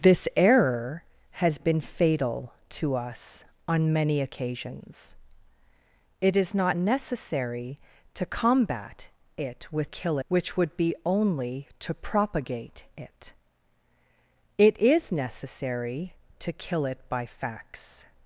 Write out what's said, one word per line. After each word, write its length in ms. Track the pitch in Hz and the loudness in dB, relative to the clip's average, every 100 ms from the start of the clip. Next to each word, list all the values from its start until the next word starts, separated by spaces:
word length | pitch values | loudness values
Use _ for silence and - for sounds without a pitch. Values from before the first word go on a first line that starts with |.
This 260 | 185 180 - | 8 6 4
error 680 | - 185 254 143 120 120 165 - _ _ | 4 6 6 4 0 -4 -10 -14 _ _
has 260 | - 175 147 | 0 0 2
been" 200 | 165 160 - - | 0 0 -2 2
fatal 560 | 165 156 127 123 123 _ _ | 2 4 0 -2 -8 _ _
to 260 | - 147 | -4 -2
us 500 | 127 120 - - - - _ - | -2 -4 -12 -16 -18 -20 _ -2
on 260 | 165 160 | 2 4
many 260 | 156 151 147 | 2 2 2
occasions. 920 | 135 - 123 123 123 135 - - - - - - - _ _ _ _ _ _ _ | -2 -4 -6 -6 -8 -12 -16 -18 -20 -20 -20 -20 -20 _ _ _ _ _ _ _
It 160 | 190 | 2
is 200 | 190 180 | 4 0
not 200 | 196 180 | 0 0
necessary 1000 | 170 185 269 - 240 - 143 123 120 120 143 - _ _ | 2 0 0 -2 -8 -4 -2 -2 -4 -8 -12 -18 _ _
to 100 | - | -8
combat" 840 | 185 - 226 262 214 113 101 - - _ _ - | -6 0 2 4 2 -2 -8 -16 -20 _ _ -8
it 300 | 135 123 - | -8 -8 -6
with 200 | 151 | -4
kill 340 | 147 - 175 147 - | -4 -4 -2 -2 0
which 280 | 180 - - | 0 0 -2
would 200 | 170 - | -2 0
be 180 | 165 - | -2 0
only 600 | - 196 214 151 123 131 139 - | -2 2 2 0 -4 -6 -10 -12
to 160 | - 160 | -8 -8
propagate 880 | - 214 208 160 127 120 120 - - - | -2 0 0 -2 -4 -8 -8 -18 -20 -18
it. 360 | 135 _ - - _ _ _ _ _ _ _ _ _ _ _ - | -18 _ -18 -18 _ _ _ _ _ _ _ _ _ _ _ 6
It 220 | 214 208 | 6 6
is,' 320 | 226 320 - | 4 4 2
necessary 1040 | 160 127 - 131 - 131 123 120 131 180 - _ - | -4 -4 -6 -10 -6 -4 -4 -4 -6 -8 -12 _ -8
to 140 | - | -8
kill 340 | - - 170 135 | -8 -4 -2 -2
it 140 | 131 - | -4 -4
by 180 | 123 120 | -4 -4
facts. 800 | - 123 113 - - - - - _ | -6 -8 -8 -16 -18 -16 -20 -20 _